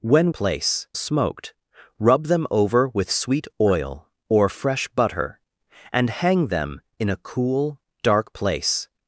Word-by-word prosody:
When 155 Hz, +9 st, +5 dB
place 100 Hz, -, -1 dB
smoked, -, -, -2 dB, 0.5 s
rub 130 Hz, +7 st, +5 dB
them 165 Hz, -1 st, +1 dB
over 120 Hz, +6 st, +3 dB
with 95 Hz, -2 st, -1 dB
sweet 135 Hz, +4 st, 0 dB, 0.2 s
oil 80 Hz, -8 st, 0 dB, 0.2 s
or 105 Hz, -3 st, +4 dB
fresh 135 Hz, +5 st, -2 dB
butter, -, -, -1 dB, 0.5 s
and 125 Hz, -1 st, +2 dB
hang 175 Hz, +6 st, +2 dB
them 75 Hz, -, -4 dB, 0.2 s
in 105 Hz, -3 st, 0 dB
a 95 Hz, -, -3 dB
cool, 135 Hz, +4 st, -2 dB, 0.3 s
dark 105 Hz, +1 st, +3 dB
place. -, -, -1 dB
125 Hz, 130 wpm, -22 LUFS, 100-145 Hz, 0.5 s, When